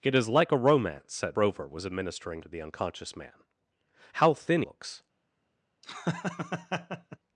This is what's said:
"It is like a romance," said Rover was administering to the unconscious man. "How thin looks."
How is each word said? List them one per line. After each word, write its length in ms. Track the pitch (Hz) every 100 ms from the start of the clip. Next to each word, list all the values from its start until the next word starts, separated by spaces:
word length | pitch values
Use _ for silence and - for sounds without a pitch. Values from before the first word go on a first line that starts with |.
"It 140 | 135
is 120 | 131 113
like 240 | 135 175
a 60 | 143
romance," 560 | 127 151 98 71 _
said 240 | - 87 110
Rover 320 | 104 - 69
was 160 | 78
administering 580 | 95 92 92 - 90 82
to 100 | 78
the 120 | 85
unconscious 560 | 78 - 92 - - 80
man. 160 | 69 _ _ _ _ _ _ _ -
"How 200 | - 160
thin 280 | 147 - 165
looks." 420 | 120 - - - _ _ _ _ _ _ _ _ - - - 170 185 170 165 175 - 180 180 175 _ - _